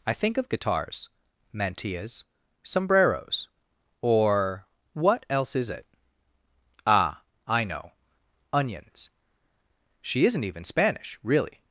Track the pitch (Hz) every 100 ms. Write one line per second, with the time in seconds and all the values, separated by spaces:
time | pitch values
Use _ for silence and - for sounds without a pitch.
0 | - 113 214 233 247 110 - 85 - -
1 | - _ _ _ _ 107 98 92 107 87
2 | 107 - - _ _ _ - 185 190 190
3 | 170 76 - - - _ _ _ _ _
4 | 120 110 107 101 95 95 _ _ _ 156
5 | 175 240 - 139 135 131 117 - - _
6 | _ _ _ _ _ _ _ _ - 104
7 | 82 80 _ _ - 117 104 76 - _
8 | _ _ _ _ _ 143 135 87 - -
9 | - _ _ _ _ _ _ _ _ _
10 | - 123 196 220 101 85 87 - 208 -
11 | - - 107 143 87 - _